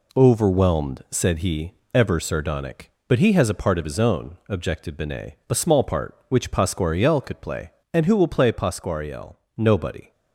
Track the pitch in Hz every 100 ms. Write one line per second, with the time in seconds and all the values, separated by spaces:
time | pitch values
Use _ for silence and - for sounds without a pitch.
0 | _ - 131 113 104 92 92 80 71 64
1 | - - 95 80 90 78 82 _ _ 127
2 | 101 82 - 80 78 71 67 - - _
3 | _ 120 208 185 113 101 107 87 78 78
4 | 117 80 62 85 - 98 87 80 - 73
5 | 76 64 50 - _ 123 - 147 107 76
6 | - _ _ 127 - - 95 - 87 85
7 | 131 151 - - - 64 - _ _ 170
8 | 160 220 165 - 123 - 98 - 92 78
9 | 76 62 50 - _ - 110 101 67 -
10 | - _ _